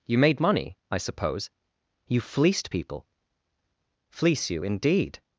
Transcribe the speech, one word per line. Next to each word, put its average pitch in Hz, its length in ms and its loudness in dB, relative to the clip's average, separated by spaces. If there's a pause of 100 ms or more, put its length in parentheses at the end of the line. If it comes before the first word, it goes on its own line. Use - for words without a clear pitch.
"You 120 120 2
made 143 220 4
money, 151 380 0 (140)
I 98 60 0
suppose? 85 520 -4 (580)
You 123 140 2
fleeced - 500 0
people?" 73 380 -8 (1000)
"Fleece - 380 0
you, 85 160 -4
indeed! 101 600 0 (180)